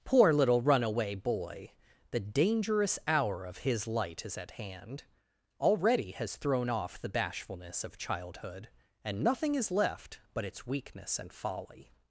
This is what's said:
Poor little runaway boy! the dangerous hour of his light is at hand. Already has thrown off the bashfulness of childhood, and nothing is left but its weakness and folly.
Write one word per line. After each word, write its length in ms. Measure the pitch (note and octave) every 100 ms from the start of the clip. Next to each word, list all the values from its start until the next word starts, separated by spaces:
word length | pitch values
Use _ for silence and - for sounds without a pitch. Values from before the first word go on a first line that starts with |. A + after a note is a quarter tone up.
Poor 300 | - C4 F#3+
little 280 | D3 B2+ B2
runaway 540 | B2+ C3+ A2+ A2 G#2
boy! 560 | G2+ B2 G#2+ E2+ E2+ F#2+ _ _ _ _
the 80 | A#2+
dangerous 800 | G2+ C3+ F#3 A3+ G#3+ G#3+ G3+ - -
hour 380 | D#3 A2+ F2+
of 140 | F#2 -
his 280 | C3+ A2+ A2+
light 380 | A2+ F2+ E2
is 120 | G#2 G2+
at 140 | F2+
hand. 520 | - G2+ F#2 G2 C#3 - _ _ _ _ _
Already 520 | D3 G3+ G3 B3 A2
has 240 | - A2+
thrown 340 | - C#3+ C3 B2
off 320 | A2+ F2+ -
the 80 | A2
bashfulness 760 | A#2 F#2 - - F2+ F2 -
of 140 | F#2 -
childhood, 720 | - F2+ F2+ - G2 F#2 G2+ - _ _
and 200 | A2 G2+
nothing 320 | E3+ C4 D4+
is 160 | C#4+ G#3+
left 480 | F#3 E3 D#2+ - - _
but 120 | A#2
its 220 | G2+ - A#2
weakness 520 | C3+ - F#2+ F#2 -
and 120 | F#2
folly. 600 | - G#2 F#2+ F#2+ - - _ _